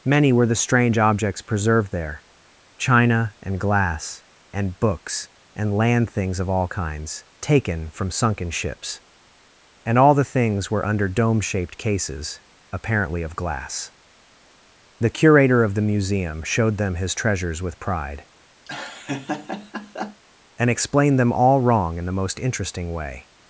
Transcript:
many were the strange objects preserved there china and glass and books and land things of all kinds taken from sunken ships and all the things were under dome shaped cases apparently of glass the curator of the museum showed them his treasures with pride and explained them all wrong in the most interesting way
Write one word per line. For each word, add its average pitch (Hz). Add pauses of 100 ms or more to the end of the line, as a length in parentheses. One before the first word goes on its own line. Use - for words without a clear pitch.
many 143
were 120
the 113
strange 120
objects 107
preserved 110
there 78 (560)
china 117
and 95
glass 95 (280)
and 95
books - (260)
and 101
land 117
things 92
of 92
all 92
kinds 78 (160)
taken 85
from 95
sunken 98
ships - (840)
and 117
all 143
the 139
things 110
were 104
under 101
dome 113
shaped 92
cases 80 (320)
apparently 90
of 80
glass 76 (1120)
the 113
curator 135
of 98
the 107
museum 95
showed 110
them 95
his 92
treasures 90
with 90
pride 73 (2250)
and 120
explained 139
them 120
all 131
wrong 101
in 85
the 90
most 95
interesting 92
way 71 (220)